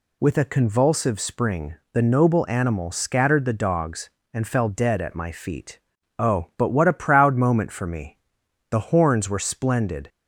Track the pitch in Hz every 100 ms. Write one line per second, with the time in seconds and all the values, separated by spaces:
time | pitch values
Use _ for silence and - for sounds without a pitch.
0 | _ _ 143 151 139 139 117 110 139 156
1 | 135 104 - - 117 87 76 80 _ 117
2 | 117 131 170 170 - 120 127 101 85 -
3 | - 131 135 151 127 107 104 87 80 82
4 | - _ _ 117 110 135 113 98 120 101
5 | 85 85 85 - - 71 - - _ _
6 | _ - 117 101 - - 120 131 170 -
7 | - 139 143 123 123 117 98 - 90 82
8 | 73 _ _ _ _ _ _ 110 - 165
9 | 160 117 101 101 - - 131 123 101 76
10 | 71 _